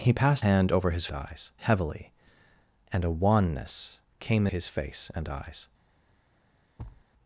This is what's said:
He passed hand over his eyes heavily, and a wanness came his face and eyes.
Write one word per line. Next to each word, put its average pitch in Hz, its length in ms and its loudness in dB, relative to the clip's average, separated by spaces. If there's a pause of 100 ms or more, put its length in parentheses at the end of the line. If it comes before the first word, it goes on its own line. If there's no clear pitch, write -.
He 123 120 4
passed 139 320 2
hand 98 340 4
over 90 180 2
his 85 200 -2
eyes 71 480 -10
heavily, 95 520 0 (800)
and 90 140 0
a 85 60 2
wanness 90 880 0 (200)
came 107 280 0
his 92 220 -2
face - 480 -6
and 78 120 -6
eyes. 73 400 -10 (1600)